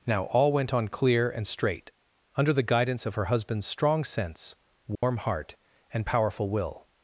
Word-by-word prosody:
Now, 105 -6 0
all 140 +4 +4
went 140 -2 0
on 120 -3 +1
clear 120 +1 +3
and 110 -4 -4
straight, - - -1 0.4
under 145 +3 +3
the 135 -2 +2
guidance 120 +1 +2
of 110 -2 -4
her 105 -3 -1
husband's 110 -2 0
strong 155 +6 +2
sense, 100 - -2 0.3
warm 120 +4 -1
heart, 105 - -4 0.4
and 110 -2 -3
powerful 105 -1 0
will. 105 -2 -4
115 Hz, 170 wpm, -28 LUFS, 105-130 Hz, 0.4 s, all